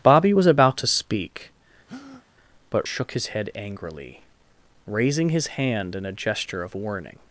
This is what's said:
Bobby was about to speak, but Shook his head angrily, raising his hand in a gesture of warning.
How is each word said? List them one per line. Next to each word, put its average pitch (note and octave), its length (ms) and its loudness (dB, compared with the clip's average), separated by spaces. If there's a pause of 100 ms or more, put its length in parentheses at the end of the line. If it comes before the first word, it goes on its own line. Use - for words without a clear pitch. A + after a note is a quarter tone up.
Bobby D#3+ 300 8
was F#3+ 160 4
about C#3 320 6
to B2+ 80 -4
speak, - 640 -4 (1200)
but G2+ 160 0
Shook - 300 -6
his - 160 -4
head G#2+ 260 -6
angrily, E2 680 -12 (640)
raising C#3+ 440 0
his D#3+ 180 -2
hand G#2+ 460 -4
in F#2+ 100 -8
a G2 80 -8
gesture G2 500 -6
of F2 120 -10
warning. F#2+ 440 -8 (120)